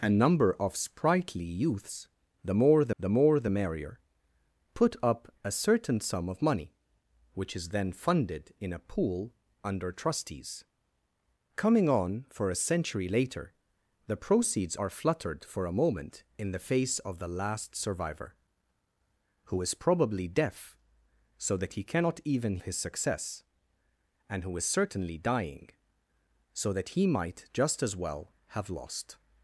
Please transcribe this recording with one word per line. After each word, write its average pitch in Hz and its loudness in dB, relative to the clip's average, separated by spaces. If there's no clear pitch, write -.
A 107 2
number 117 6
of 98 -2
sprightly 165 0
youths 98 -2
(the 95 0
more 147 8
the 117 0
the 95 0
more 143 6
the 110 0
merrier) 90 -2
put 233 4
up - 0
a 101 -4
certain 208 2
sum 87 -2
of 92 -8
money, 135 0
which 95 -4
is 87 -6
then 95 0
funded 98 0
in 95 -4
a 85 -6
pool 107 -4
under 90 -4
trustees; - -8
coming 214 6
on 107 2
for 101 -2
a 90 -2
century 160 0
later, 110 -2
the 107 -2
proceeds 190 0
are 98 -4
fluttered 92 -2
for 95 -4
a 90 -2
moment 107 -2
in 98 -6
the 92 -6
face 131 0
of 95 -8
the 87 -8
last 101 -6
survivor, 87 -6
who 92 -2
is 90 -2
probably 113 2
deaf, 120 -2
so - 0
that 92 -4
he 98 -6
cannot 170 0
even 117 0
his 92 -8
success - -4
and 98 -6
who 90 -6
is 87 -4
certainly 92 -2
dying, 92 -4
so - -2
that 92 -2
he 190 4
might 92 -2
just 139 0
as 98 -2
well 78 -6
have 101 -6
lost. - -10